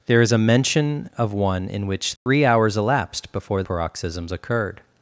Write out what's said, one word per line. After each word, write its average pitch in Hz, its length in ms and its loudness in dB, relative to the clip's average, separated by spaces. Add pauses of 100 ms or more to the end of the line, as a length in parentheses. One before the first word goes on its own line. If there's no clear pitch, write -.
There 120 140 6
is 110 100 4
a 117 60 4
mention 135 800 2
of 113 140 -2
one 98 360 -2
in 101 200 -6
which - 280 -4
three 139 320 0
hours 110 320 4
elapsed 110 560 -4
before 95 300 -4
paroxysms 85 680 -6
occurred. 98 500 -6 (200)